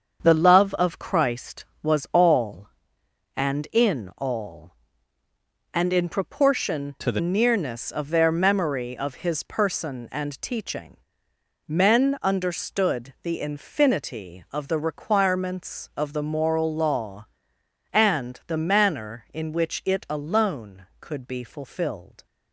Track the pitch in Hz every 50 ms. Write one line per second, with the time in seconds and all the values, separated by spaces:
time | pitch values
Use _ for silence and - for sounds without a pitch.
0 | _ _ _ _ - 170 165 156 165 180 180 190 202 196 - - 180 175 - _
1 | - - - 170 147 123 120 120 - - - - - _ _ _ - 151 156 147
2 | - - - 170 180 175 156 131 117 104 - - 104 _ _ _ _ _ _ _
3 | _ _ _ _ _ _ _ 131 135 143 139 143 147 - - 226 240 214 160 123
4 | 101 90 - _ 139 131 123 113 107 90 80 80 82 82 _ _ _ _ _ _
5 | _ _ _ _ _ _ _ _ _ _ _ _ _ _ - 175 175 180 180 180
6 | 175 170 - 208 180 _ - - 190 180 180 - - - 170 143 143 143 139 _
7 | - 123 104 208 170 175 185 208 233 240 233 214 156 131 117 120 - - - -
8 | 143 143 165 165 165 165 165 170 185 196 202 196 180 151 143 131 123 120 127 -
9 | 131 147 - - - 175 160 - - _ - - 208 190 - - - 151 131 123
10 | 120 - - 143 147 143 143 - - - 247 226 - - - 117 82 73 - _
11 | _ _ _ _ _ _ _ _ _ _ _ _ _ - 151 165 185 208 226 240
12 | 269 277 277 - - 190 196 190 180 180 170 - - - _ - 190 175 135 123
13 | 120 131 - _ _ 170 170 - 143 151 147 143 - - - - 294 277 214 147
14 | - - 135 113 95 90 85 90 87 _ - 151 143 135 170 156 151 160 - -
15 | - - 214 196 196 190 185 185 185 180 185 180 - - - - - - _ -
16 | 151 147 147 151 147 151 156 156 156 160 160 160 160 160 156 156 160 151 143 123
17 | 113 104 95 104 110 _ _ _ _ _ _ _ _ _ _ _ _ _ - 208
18 | 220 208 175 143 123 123 127 - _ - 160 160 160 175 196 214 208 196 160 123
19 | 107 107 113 117 _ _ - 160 160 156 151 170 165 - - - _ 190 190 190
20 | - - 151 151 143 156 190 220 220 202 160 123 110 101 92 92 90 _ _ _
21 | - - 156 135 123 - 131 123 120 - - 151 135 - - - 175 143 110 90
22 | 87 85 - - _ _ _ _ _ _